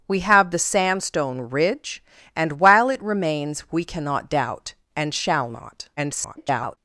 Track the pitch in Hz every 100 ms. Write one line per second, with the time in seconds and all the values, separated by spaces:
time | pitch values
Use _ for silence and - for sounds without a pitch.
0 | - 196 180 202 185 175 - 202 185 185
1 | - 165 139 127 117 135 175 285 - -
2 | _ - - - 165 147 190 208 254 262
3 | 208 202 165 151 147 147 - 165 170 170
4 | 143 139 - 147 123 104 - - _ -
5 | 151 - - 156 120 117 117 - - -
6 | 147 - - - - 123 120 -